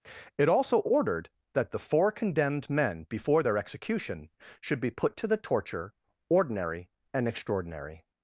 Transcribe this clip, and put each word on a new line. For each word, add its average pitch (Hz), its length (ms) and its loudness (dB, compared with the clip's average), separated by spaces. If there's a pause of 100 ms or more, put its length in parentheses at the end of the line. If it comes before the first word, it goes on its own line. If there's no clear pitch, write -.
(360)
It 147 120 6
also 233 300 4
ordered 143 500 2 (240)
that 120 180 0
the 107 80 -4
four 175 320 2
condemned 147 580 0
men 117 340 0
before 147 400 2
their 110 160 2
execution 101 720 -6 (320)
should 139 180 -2
be 123 100 0
put - 280 0
to 226 100 -4
the 214 80 2
torture 101 560 -4 (380)
ordinary 98 600 2 (220)
and 123 160 0
extraordinary. 82 800 -6 (180)